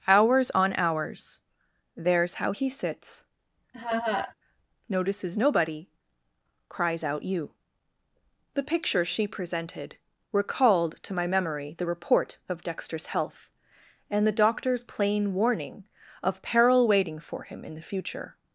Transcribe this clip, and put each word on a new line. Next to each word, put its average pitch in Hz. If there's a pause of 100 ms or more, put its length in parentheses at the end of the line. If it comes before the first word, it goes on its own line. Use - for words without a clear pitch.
"Hours 233
on 190
hours, - (540)
there's 175
how -
he 262
sits! - (1600)
Notices 185
nobody. 185 (800)
Cries 165
out 151
you." 180 (1000)
The 277
picture 269
she 208
presented 165 (360)
recalled 196
to -
my 175
memory 165
the 175
Report 170 (100)
of 170
Dexter's -
health, - (580)
and 208
the 214
doctor's 220
plain 208
warning 190 (360)
of -
peril 247
waiting 185
for -
him -
in 156
the 156
future. - (180)